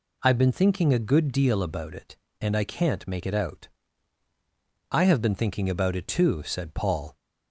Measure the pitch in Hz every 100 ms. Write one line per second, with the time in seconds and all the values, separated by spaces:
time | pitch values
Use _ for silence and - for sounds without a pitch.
0 | _ _ 131 120 127 - 196 190 160 123
1 | 107 147 151 127 135 104 87 82 80 82
2 | - - _ _ 107 104 104 - 170 92
3 | - 92 95 104 82 - - _ _ _
4 | _ _ _ _ _ _ _ _ _ 139
5 | 190 135 110 95 110 98 95 90 92 90
6 | - - 180 80 - - 85 - 101 82
7 | 78 _ _ _ _